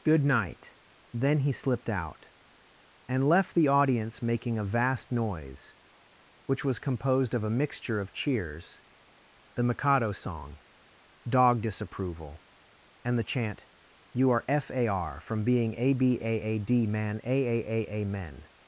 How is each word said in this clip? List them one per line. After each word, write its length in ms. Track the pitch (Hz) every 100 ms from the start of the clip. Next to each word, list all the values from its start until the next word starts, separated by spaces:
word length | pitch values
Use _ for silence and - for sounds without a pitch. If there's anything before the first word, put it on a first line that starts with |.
Good 220 | - 156
night." 520 | 143 123 90 - - - - - -
Then 280 | 117 135 151
he 100 | 139
slipped 360 | 131 135 120 -
out, 420 | 98 80 - - - - - - - - - -
and 220 | 131 139
left 260 | 175 190
the 140 | 180 143
audience 560 | 139 139 120 110 -
making 340 | 117 117 123 113
a 140 | 101
vast 400 | 117 127 131 -
noise, 640 | 120 113 85 67 65 - - - - - - - - -
which 160 | 135
was 160 | 139 123
composed 560 | - 123 139 131 127
of 80 | 120
a 80 | 107
mixture 480 | 117 147 - - 107
of 140 | 98
cheers, 680 | - - 120 82 76 - - - - - - - - -
the 100 | -
"Mikado" 480 | 120 117 143 139 113
song, 480 | 101 - 80 71 71 - - - - - - 123
dog 320 | 127 123 120
disapproval, 840 | 107 - 98 - 92 82 76 76 - - - - - -
and 160 | 123 123
the 100 | 113
chant, 380 | 131 110 - - - - - -
"You 180 | 123 131
are 140 | 120 -
f 240 | 147 -
a 160 | 131 117
r 320 | 95 82 71
from 240 | - 110
being 320 | 107 123 113
a 180 | 107 131
b 240 | 131 127 123
a 200 | 113 113
a 180 | 110 110
d 280 | 104 123 110
man 320 | 107 107 107
a 120 | 120 135
a 500 | 123 117 - 113 107
a 160 | 107
a 20 |
men!" 440 | 101 101 85 67 73 -